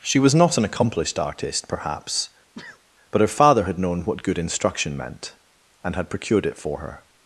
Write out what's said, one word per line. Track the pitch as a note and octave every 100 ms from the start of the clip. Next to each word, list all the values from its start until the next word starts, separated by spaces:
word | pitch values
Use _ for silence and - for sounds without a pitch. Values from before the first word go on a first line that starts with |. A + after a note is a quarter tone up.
She | - C3+
was | C3+
not | D3+ E3+ C#3+
an |
accomplished | G#2 - A#2+ E2+ D#2 -
artist, | D2 - C#2 - -
perhaps, | - D2+ D2 - - - _ _ - - - _ _ _
but | G#2
her | G#2
father | - D3 B2
had | F#2 F2+
known | F#2 F2
what | E2+ C#2
good | - F2
instruction | E2+ - G#2 - - C#2
meant, | B1 - - _ _ _ _ _
and | F2+ F2+
had | E2+
procured | G2 - G#2
it | D#2+ -
for | D#2 D2
her. | D2+ - _ _